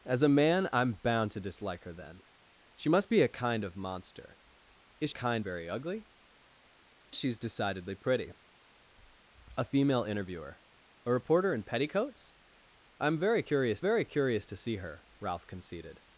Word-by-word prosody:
"As 125 +2 +1
a 150 - +8
man 155 +7 +6
I'm 120 -3 +3
bound 115 -2 +2
to 105 - -7
dislike 95 -2 -7
her 90 - -12
then. 90 +1 -16 0.5
She - - -2
must 190 +4 +5
be 225 - +6
a - - +7
kind 120 -3 -2
of 95 -3 -7
monster. 95 -1 -10 0.6
Is 150 -1 -1
kind 120 -6 -1
very 90 -5 -6
ugly?" 175 - -6 1.1
"She's 125 -6 -2
decidedly 100 -5 -4
pretty." 125 +6 -1 1.2
"A - - 0
female 140 -3 +3
interviewer 100 -5 -6 0.4
a 120 - +2
reporter 165 +10 +4
in 110 - -3
petticoats? 195 - -2 0.6
I'm 155 +2 +2
very 220 +5 +3
curious 130 -5 +1
very 215 +5 +3
curious 125 -8 0
to 100 - -10
see 110 +3 -4
her," 90 -3 -12
Ralph 85 0 -5
conceded. 90 -2 -13
120 Hz, 150 wpm, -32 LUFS, 95-150 Hz, 1.2 s, a